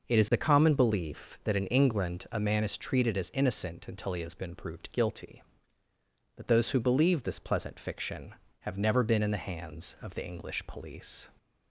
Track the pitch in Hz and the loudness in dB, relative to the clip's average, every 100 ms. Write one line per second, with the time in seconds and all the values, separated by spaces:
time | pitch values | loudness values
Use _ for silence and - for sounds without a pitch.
0 | _ 117 104 120 - 147 160 139 120 104 | _ 4 4 2 4 6 6 6 4 2
1 | 80 76 - - - 101 98 127 139 107 | -2 -8 -14 -8 -2 -2 2 4 4 2
2 | 90 87 - 113 104 107 107 - - 127 | -2 -4 -6 -2 0 0 0 -2 0 0
3 | 120 95 90 135 139 - 87 87 - 92 | 2 0 -2 0 2 2 -2 -6 -10 -6
4 | 98 90 82 - 87 87 - 80 - - | -4 -4 -6 -6 -8 -8 -10 -10 -8 0
5 | 113 - - - _ _ _ _ _ _ | 0 -2 -14 -18 _ _ _ _ _ _
6 | _ _ _ - 104 117 117 135 127 131 | _ _ _ -16 4 4 4 2 2 4
7 | 170 165 92 - - 95 - - - - | 4 2 -2 -6 -2 0 0 -4 -8 -6
8 | - 80 71 - _ _ 107 95 104 117 | -6 -8 -10 -16 _ _ -8 0 2 2
9 | 113 113 104 101 95 85 80 80 - - | 2 2 2 -2 -4 -8 -8 -4 -4 -4
10 | 98 85 71 87 80 - - - 82 73 | -10 -8 -8 -8 -8 -8 -8 -10 -10 -8
11 | - - - _ _ _ _ | -6 -6 -10 _ _ _ _